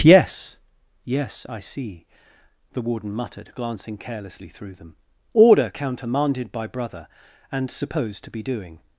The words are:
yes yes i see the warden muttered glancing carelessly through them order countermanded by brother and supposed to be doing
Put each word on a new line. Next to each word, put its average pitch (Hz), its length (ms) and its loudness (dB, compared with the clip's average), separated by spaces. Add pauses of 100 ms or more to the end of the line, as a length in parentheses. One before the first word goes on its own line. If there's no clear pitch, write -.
yes - 540 6 (460)
yes 131 440 -6
i 117 120 -10
see 98 480 -12 (640)
the 123 100 -4
warden 113 300 -4
muttered 104 420 -8
glancing 117 440 -8
carelessly 101 500 -12
through 95 280 -14
them 82 200 -20 (380)
order 208 360 8
countermanded 131 840 -2
by 113 160 -6
brother 104 400 -8 (440)
and 131 180 -2
supposed 127 540 -4
to - 60 -16
be 110 120 -8
doing 98 380 -6 (180)